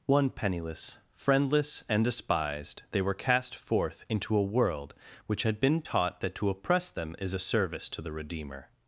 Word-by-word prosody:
"One 140 Hz, -1 st, +5 dB
Penniless, 85 Hz, -5 st, -4 dB, 0.2 s
friendless 140 Hz, +2 st, +2 dB
and 105 Hz, 0 st, +3 dB
despised 75 Hz, -11 st, 0 dB
they 95 Hz, -, +1 dB
were 100 Hz, +1 st, +1 dB
cast 125 Hz, +4 st, +2 dB
forth -, -, -1 dB
into 110 Hz, 0 st, 0 dB
a 105 Hz, -, +5 dB
world 100 Hz, -, 0 dB, 0.3 s
which 105 Hz, -, 0 dB
had 110 Hz, -1 st, 0 dB
been 150 Hz, +6 st, +3 dB
taught 90 Hz, -, 0 dB
that 95 Hz, -1 st, -3 dB
to 100 Hz, -, 0 dB
oppress 175 Hz, -, +1 dB
them 80 Hz, 0 st, -6 dB
is 95 Hz, -1 st, -2 dB
a 95 Hz, -, -1 dB
service 95 Hz, -2 st, +1 dB
to -, -, -5 dB
the 80 Hz, -1 st, -7 dB
Redeemer. 75 Hz, -3 st, -8 dB
100 Hz, 175 wpm, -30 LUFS, 85-125 Hz, 0.3 s, One